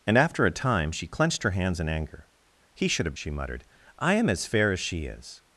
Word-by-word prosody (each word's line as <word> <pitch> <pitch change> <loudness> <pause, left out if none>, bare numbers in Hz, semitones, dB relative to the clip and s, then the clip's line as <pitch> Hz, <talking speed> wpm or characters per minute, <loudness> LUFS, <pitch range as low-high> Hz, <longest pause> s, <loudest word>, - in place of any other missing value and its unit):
And 105 +4 +5
after 155 +6 +5
a - - +4
time 110 - 0
she 85 +1 -6
clenched 155 - +1
her 110 - +2
hands 95 -2 -1
in 80 - -3
anger. 80 -1 -6 0.5
'He - - 0
should - - +1
have,' - - -5
she 80 - -8
muttered, 65 -4 -8 0.3
'I 190 +3 +3
am 220 -1 +3
as - - 0
fair 105 -3 +3
as 90 - -2
she 90 -4 -3
is. 65 - -14
95 Hz, 235 wpm, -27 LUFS, 80-130 Hz, 0.5 s, And